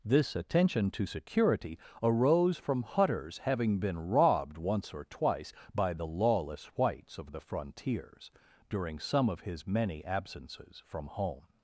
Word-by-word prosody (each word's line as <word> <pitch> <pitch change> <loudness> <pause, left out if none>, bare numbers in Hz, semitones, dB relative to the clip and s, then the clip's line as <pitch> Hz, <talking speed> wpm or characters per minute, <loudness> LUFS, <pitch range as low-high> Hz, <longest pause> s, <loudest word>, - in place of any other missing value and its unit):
This 135 +6 +3
attention 170 - +3
to 100 - -2
security 95 - +1 0.2
arose 150 +10 +5
from 130 -5 -2
Hutter's 195 - +1
having 120 -6 +1
been 95 -3 -2
robbed 75 -3 +4
once 95 +5 -3
or - - -9
twice - - -2 0.2
by 95 -4 +1
the 85 0 -6
lawless 95 0 0
whites - - -1
of - - -11
the - - -9
frontiers, 70 - -7 0.4
during 85 -6 -4
some 135 - +2
of 90 -6 -5
his 85 -7 -9
many 95 -6 -1
absences 95 +1 -7
from 75 -3 -9
home. - - -5
100 Hz, 145 wpm, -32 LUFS, 85-125 Hz, 0.4 s, arose